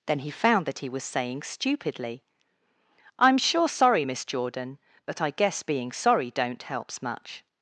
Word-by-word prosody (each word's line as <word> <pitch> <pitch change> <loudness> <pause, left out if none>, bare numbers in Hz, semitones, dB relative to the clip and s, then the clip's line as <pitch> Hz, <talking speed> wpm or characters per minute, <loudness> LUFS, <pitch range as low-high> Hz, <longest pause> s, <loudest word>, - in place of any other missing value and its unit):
Then 150 -2 0
he 145 +2 -8
found 220 +3 +3
that 135 - -5
he 135 - -7
was 135 +1 -6
saying 130 +3 -4
stupidly: 130 - -4 1.0
"I'm 260 +1 +8
sure 330 +5 +3
sorry, 250 - +5
Miss 130 -2 -5
Jordan. 125 +1 -5 0.3
But - - -8
I 155 -2 0
guess 200 +3 0
being 125 -5 -4
sorry 235 - +2
don't 125 +1 -3
helps - - -8
much." - - -9
140 Hz, 165 wpm, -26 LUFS, -, 1.0 s, I'm